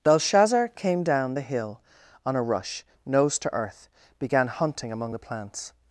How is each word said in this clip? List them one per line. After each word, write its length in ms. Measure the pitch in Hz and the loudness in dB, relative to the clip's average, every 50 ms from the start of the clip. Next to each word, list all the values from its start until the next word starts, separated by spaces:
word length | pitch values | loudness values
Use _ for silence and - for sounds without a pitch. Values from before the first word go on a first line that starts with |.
| _ | _
Belshazzar 640 | 151 156 160 - - - 196 208 220 247 240 240 233 | 6 4 4 4 4 6 6 6 6 4 0 0 -2
came 340 | _ - - 190 180 175 175 | _ -4 -2 0 0 0 0
down 320 | 165 143 135 131 127 131 | 0 0 0 0 -2 -4
the 80 | 143 | -6
hill 400 | 131 120 135 120 110 107 104 - _ _ _ _ _ _ - _ _ | -6 -4 -4 -4 -4 -6 -10 -14 _ _ _ _ _ _ -20 _ _
on 120 | 131 131 | -4 -2
a 40 | 131 | -2
rush, 440 | 120 117 110 92 98 - - - - _ _ _ _ | 0 0 -2 -2 -2 -6 -12 -12 -14 _ _ _ _
nose 320 | 135 135 139 143 147 - - | 0 2 4 4 4 0 -4
to 140 | - - - | -4 -4 -4
earth 360 | 110 113 98 - - - _ _ _ _ _ _ | -4 -6 -6 -10 -18 -20 _ _ _ _ _ _
began 300 | _ 143 123 143 131 127 | _ -4 2 2 2 2
hunting 460 | 120 - - 165 156 143 - - 117 113 | 2 -2 -2 -2 -2 -2 -6 -10 -8 -6
among 220 | 113 117 113 | -6 -6 -6
the 60 | 113 - | -8 -10
plants. 540 | - - 117 110 104 101 - - - - _ _ _ _ | -10 -10 -10 -10 -10 -12 -14 -14 -16 -16 _ _ _ _